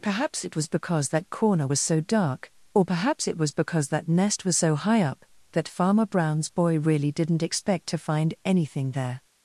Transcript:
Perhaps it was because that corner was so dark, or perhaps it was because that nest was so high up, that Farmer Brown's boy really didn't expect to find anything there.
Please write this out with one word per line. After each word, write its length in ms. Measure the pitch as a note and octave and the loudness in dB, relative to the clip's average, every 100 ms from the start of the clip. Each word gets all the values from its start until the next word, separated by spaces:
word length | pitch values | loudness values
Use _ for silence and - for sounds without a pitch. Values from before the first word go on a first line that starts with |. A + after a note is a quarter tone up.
Perhaps 420 | G#3+ G3 D4+ - | -2 -2 -4 -4
it 120 | F3+ | -6
was 120 | D#3+ D3+ | -6 -2
because 420 | E3+ - E3 C#3 | -4 0 -2 0
that 200 | D#3 - | -2 -4
corner 380 | - A3 F3+ | 0 2 2
was 160 | C3+ C#3+ | 2 0
so 200 | - D#3+ | 2 0
dark, 520 | D#3 A3+ D#3+ B2+ - _ - | 2 0 0 -2 -10 _ -2
or 120 | G#3 | 0
perhaps 420 | F3 F3 A#3 D#4 - | 2 0 0 -2 -4
it 100 | E3+ | -2
was 140 | D#3 | -2
because 380 | - D#3+ E3 C#3+ | 0 0 0 0
that 180 | D#3 - | -2 2
nest 380 | E3+ G3+ - | 2 2 0
was 120 | F#3+ | -2
so 220 | D#3+ E3 D3+ | 0 2 0
high 260 | F3+ A3+ | 2 2
up, 220 | D3+ C3 - - _ | 2 -4 -16 -20 _
that 160 | E3 D#3 | -4 -4
Farmer 360 | - F#3 G#3 A3 | -2 2 2 2
Brown's 440 | F#3+ D#3+ D#3 D#3 | 0 0 0 -2
boy 300 | - E3+ D#3+ | 0 2 2
really 340 | D#3 D3+ D3 | 2 2 0
didn't 300 | D3 D#3+ E3 | 0 0 0
expect 440 | E3 - - F3+ - | 0 -4 -2 -2 -2
to 100 | E3 | -6
find 360 | - D#3 D#3+ - | -2 0 0 -2
anything 480 | - F#3 D3+ C#3+ C3+ | 0 0 0 -4 -4
there. 300 | C3 B2+ B2+ _ _ | -4 -6 -8 _ _